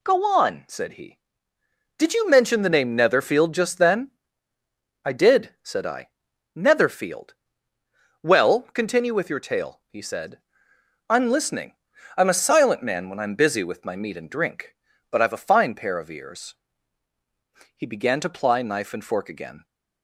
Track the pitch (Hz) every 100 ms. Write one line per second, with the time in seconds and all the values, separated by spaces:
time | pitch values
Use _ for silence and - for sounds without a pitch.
0 | - 370 415 381 139 76 _ - 85 -
1 | 50 _ _ _ _ _ _ _ _ _
2 | 330 466 427 269 240 233 190 160 123 117
3 | 117 127 - 147 165 165 175 - 170 208
4 | 269 _ _ _ _ _ _ _ _ _
5 | 143 131 196 262 - _ - 98 87 67
6 | 65 _ _ _ _ 160 220 311 156 -
7 | 92 73 - _ _ _ _ _ _ _
8 | _ _ 160 175 110 220 - - 220 247
9 | 240 214 170 139 - 107 71 _ _ 104
10 | - 92 82 - _ _ _ _ _ _
11 | _ 233 247 277 - 113 69 _ _ _
12 | - - 185 180 - 320 262 - 120 90
13 | 92 98 104 98 151 113 87 85 98 92
14 | 107 85 80 139 165 - - _ _ _
15 | _ 117 113 113 - 214 160 104 107 87
16 | 80 76 67 90 - _ _ _ _ _
17 | _ _ _ _ _ _ _ _ 131 107
18 | 120 135 175 - 131 123 120 101 101 113
19 | - 107 - 76 64 76 _ _ _ _